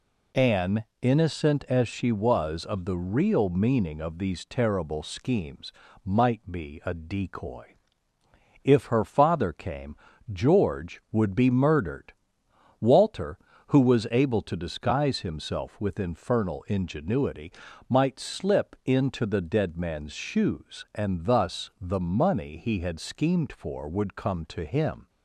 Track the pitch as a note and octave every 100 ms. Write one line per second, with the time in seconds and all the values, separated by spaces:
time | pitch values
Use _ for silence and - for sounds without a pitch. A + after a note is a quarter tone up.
0 | _ _ _ C3+ B2+ G2+ F2+ G#2 - _
1 | B2 C#3+ D#3+ - D#3 C#3+ - B2+ A#2 -
2 | B2 G#2+ A2+ G#2+ D#2 E2 - G#2 F2 F2+
3 | F2+ A2+ G#3 F#3 G2 F2 A2+ C3+ E2+ D#2
4 | E2 E2 G2 F2 - - A2+ G2 D#2 D#2
5 | - - - A#2 D2+ C#2 - _ - -
6 | F#2 G#2 B2 A2+ - F2 D2 D2+ - E2+
7 | D#2+ G2 F#2 - - B1 - _ _ _
8 | _ _ _ _ _ _ - C3+ - A2+
9 | G2+ - D3+ E3+ G2 - F#2+ C#2+ C#2+ D2+
10 | - _ - F#2 B2 F#3+ A2 C#2 E2+ -
11 | _ G#2+ G#2+ F#2+ B2+ B2 C#3 D#3 F2 C#2
12 | - _ _ _ _ _ _ _ A2 D3+
13 | A3 - D2+ F2+ _ _ - D3 B2+ A#2+
14 | A2 A#2+ C#3+ A2+ - F#2 E2 - - C3
15 | D3 - G2 D#2 - F2 C2 - G2+ G2
16 | F2+ E2+ - A#2+ F#2 C#2+ - G2+ F2+ D2+
17 | D#2+ B2+ A#2 - D2+ - - - - B2+
18 | C3+ - - - F#3+ F#3+ - - - C3
19 | C3+ - A2 G2+ E2 G#2 F#2+ E2 E2+ D#2
20 | D2+ - - A3 G3 D#2 - - - -
21 | G#2 F2+ E2 A#2+ F2 - - _ F2+ G2
22 | E2+ G2+ F3+ C#3 C#2+ D#2+ A#2+ G2+ F2+ D#2+
23 | - - D3+ F3+ D3 - D#2+ C2 D2 F#2
24 | G2+ - A2 F2 D#2 - D#2+ C#3+ D3 C2+
25 | - _